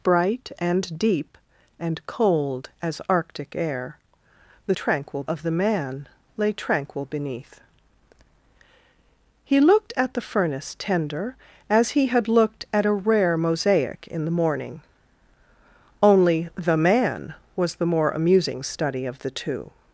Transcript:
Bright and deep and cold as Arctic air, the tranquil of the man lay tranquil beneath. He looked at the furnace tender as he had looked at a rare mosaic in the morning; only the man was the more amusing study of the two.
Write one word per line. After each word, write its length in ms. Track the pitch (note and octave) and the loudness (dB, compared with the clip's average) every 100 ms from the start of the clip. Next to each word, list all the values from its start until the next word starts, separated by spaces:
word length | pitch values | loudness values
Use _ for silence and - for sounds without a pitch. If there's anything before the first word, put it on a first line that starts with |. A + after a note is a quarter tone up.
Bright 480 | - F3 F3+ B3 - - | 4 2 2 -2 -8 -4
and 400 | F3 F3+ F3+ D#3+ | 0 0 -2 -2
deep 400 | A3 E3 - _ _ _ _ _ | 0 0 -4 _ _ _ _ _
and 260 | E3 D#3+ - | -6 -6 -8
cold 640 | - G#3+ E3 C#3 C3 - _ | 0 2 2 -2 -6 -10 _
as 200 | E3+ D#3 - | -8 -6 -2
Arctic 480 | F3+ D#3+ - C#3+ | -2 -2 -12 -10
air, 420 | - E3 B2+ C3 - _ _ _ _ _ _ | -6 -4 -4 -8 -12 _ _ _ _ _ _
the 100 | - | -4
tranquil 540 | F#3 - D3+ C#3+ C#3 C3+ | -2 0 -2 -2 -8 -6
of 140 | D#3 | -4
the 100 | E3 | -2
man 560 | E3 G3+ G#3 C3+ C3+ C#3+ _ _ - | 0 0 0 -4 -8 -14 _ _ -4
lay 160 | G#3+ | -4
tranquil 540 | G#3 - F3 C#3+ C#3 C#3 | -2 -2 -2 -2 -10 -6
beneath. 540 | D3 C#3+ B2 - - _ _ _ _ _ _ _ _ _ _ _ _ _ _ _ _ _ _ | -6 -6 -8 -12 -20 _ _ _ _ _ _ _ _ _ _ _ _ _ _ _ _ _ _
He 180 | _ C#4 | _ 4
looked 320 | D4+ G#4+ _ - | 6 4 _ -2
at 160 | C4 | -2
the 80 | - | -4
furnace 540 | - G#3+ F3 C#3 - - | -2 0 0 -2 -8 -12
tender 580 | - F3+ D3 D3 A3 - - _ _ | -2 -2 0 -6 -8 -10 -20 _ _
as 220 | G#3+ A#3 | 2 4
he 160 | D4 C4 | 0 2
had 220 | A#3+ A3 | 0 2
looked 380 | A3+ A3 _ - | 4 2 _ -4
at 120 | G#3 | 0
a 80 | G#3 | 0
rare 440 | G#3 G3 A3 F3+ E3 | 0 2 2 2 2
mosaic 680 | E3 E3 G3+ F#3 B2+ - - | 0 0 2 2 2 -6 -10
in 140 | E3 | -6
the 60 | D#3 | -2
morning; 520 | E3+ E3 C#3 B2 D#3+ _ _ _ _ _ _ _ _ _ _ _ _ | 0 0 0 -6 -14 _ _ _ _ _ _ _ _ _ _ _ _
only 460 | G#3 G3 F3 E3 E3+ | 6 6 4 2 -2
the 220 | - E3+ D#3+ | -4 0 2
man 560 | E3 A#3 G3 G2 C#2+ - _ - | 4 2 0 -4 -12 -16 _ -4
was 200 | F3 - | -4 -2
the 100 | E3+ | -2
more 240 | E3 D#3 | 2 0
amusing 520 | - E3 F#3+ D3 B2+ | 0 2 4 2 -8
study 440 | C3+ - D3 C3 C3 | -10 -4 -4 -4 -8
of 140 | C3 | -6
the 100 | C#3 | -8
two. 420 | - - A#2+ A#1+ _ _ | -6 -6 -6 -8 _ _